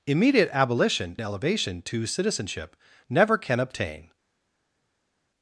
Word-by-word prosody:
Immediate 220 - +4
abolition 130 - +1
elevation 100 - -3
to 115 +4 -5
citizenship 185 - -4 0.3
never 220 +1 +5
can 125 - -1
obtain. 85 -11 -6
125 Hz, 90 wpm, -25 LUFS, -, 0.3 s, never